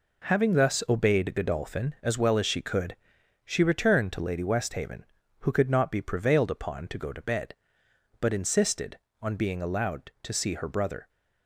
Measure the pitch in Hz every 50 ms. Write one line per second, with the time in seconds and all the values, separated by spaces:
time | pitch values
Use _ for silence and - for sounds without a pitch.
0 | _ _ _ _ - - 185 202 226 220 190 143 135 131 - - - - 120 113
1 | 113 107 104 95 92 92 - 101 90 90 85 76 73 - - - 113 143 - _
2 | - 117 117 120 117 113 110 107 98 - - - - - - 98 87 85 - _
3 | _ _ _ _ _ _ _ _ _ - - - 170 165 165 - - 226 208 143
4 | 107 92 - - 82 87 87 85 90 92 110 120 - - - 92 - - - -
5 | - _ _ _ _ _ _ _ - 143 131 - 135 131 131 131 127 - - 101
6 | - - - 87 101 127 151 156 120 87 80 _ - - 69 69 82 - - 101
7 | 78 73 65 - - - 117 104 - _ - _ _ _ _ _ _ _ _ _
8 | _ _ _ _ - 113 110 101 90 - - 208 208 - - - 73 - - -
9 | _ _ _ _ 110 110 107 98 113 98 92 90 87 87 90 101 117 98 82 69
10 | _ - _ _ - - 113 - - 107 85 - - 78 - 101 101 98 - -
11 | - _ _ _ _ _ _ _ _